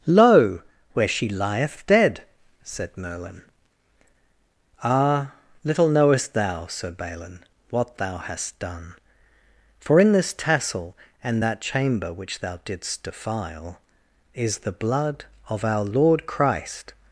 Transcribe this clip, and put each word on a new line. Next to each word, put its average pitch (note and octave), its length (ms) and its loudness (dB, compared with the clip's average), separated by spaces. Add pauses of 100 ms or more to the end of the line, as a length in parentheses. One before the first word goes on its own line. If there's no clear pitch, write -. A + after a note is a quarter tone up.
"Lo! E3 560 6 (300)
where A2 140 2
she A2 220 -4
lieth G2+ 560 -4
dead," F#3+ 400 4 (380)
said - 340 -10
Merlin. F2+ 460 -12 (1400)
"Ah, C#3 520 0 (280)
little D#3 240 2
knowest D3 460 4
thou, F2+ 320 -2
Sir - 240 -10
Balin, F2 520 -12 (280)
what A#2+ 300 -4
thou F#2 180 -6
hast - 420 -10
done; F2 360 -12 (840)
for D#3 220 4
in G#3 140 6
this F#3 180 2
tassel G#2 640 -4 (260)
and A2+ 220 -2
that A2+ 180 -2
chamber A#2 540 -2
which F#2 240 -12
thou F2+ 260 -8
didst - 380 -10
defile, F2 800 -8 (560)
is A2+ 240 -4
the G#2+ 100 -4
blood C#3+ 540 -4 (240)
of A2 160 -4
our G#2+ 200 0
Lord D3 440 2
Christ! - 680 -2 (180)